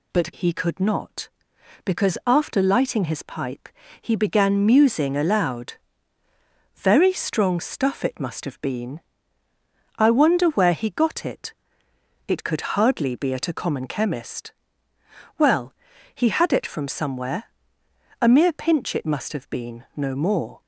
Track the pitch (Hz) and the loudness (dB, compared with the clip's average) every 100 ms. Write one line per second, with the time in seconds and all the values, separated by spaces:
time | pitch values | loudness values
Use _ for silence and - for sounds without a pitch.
0 | _ 180 165 - 175 170 175 - 196 180 | _ -2 -2 -2 -2 -2 -6 -2 -2 -2
1 | - - - _ _ _ _ - - 175 | -6 -14 -16 _ _ _ _ -10 -6 0
2 | 196 - - 269 - - 190 202 262 220 | -2 0 2 2 2 0 2 2 0 -2
3 | 156 156 - - 131 - - _ - - | -2 -4 -8 -8 -8 -8 -18 _ -20 -14
4 | - 214 208 208 196 202 202 262 285 - | -4 -2 2 2 2 4 4 6 6 2
5 | 139 139 156 214 151 123 123 - _ _ | -2 0 0 0 0 -4 -10 -16 _ _
6 | _ _ _ _ _ _ _ _ 196 233 | _ _ _ _ _ _ _ _ 2 4
7 | 370 370 - - 190 175 - - 277 - | 4 0 -4 0 0 0 -6 -4 -4 -2
8 | - - 127 - 143 - 139 127 123 147 | -6 -4 -8 -6 -12 -6 -6 -4 -8 -10
9 | _ _ _ _ _ _ _ _ _ - | _ _ _ _ _ _ _ _ _ 0
10 | 220 233 311 349 349 247 180 - 220 - | 2 4 4 4 2 4 2 2 -4 0
11 | 311 - 131 - - _ _ _ _ _ | -2 -2 -10 -10 -16 _ _ _ _ _
12 | _ _ - 170 - 160 - - 226 - | _ _ -6 -4 -2 -6 -4 0 0 0
13 | 135 123 135 131 - - 175 139 127 - | -4 -2 -4 -4 -6 -4 -4 -4 -6 -4
14 | 214 123 - - - _ _ _ _ _ | -2 -2 -8 -14 -16 _ _ _ _ _
15 | _ - - _ 294 156 123 _ _ _ | _ -20 -20 _ 2 2 -2 _ _ _
16 | - - 240 - 349 226 - - 143 - | -20 -2 0 2 2 2 -2 -6 -6 -4
17 | 147 127 127 170 - _ _ _ _ _ | -6 -4 -4 -6 -8 _ _ _ _ _
18 | _ _ 233 262 349 - - 311 - - | _ _ 4 6 4 2 0 0 0 -4
19 | 156 139 - 139 _ 127 120 117 - - | -2 -4 -4 -10 _ -8 -6 -10 -12 -6
20 | 139 131 165 196 117 120 | -4 -2 -2 -2 -4 -10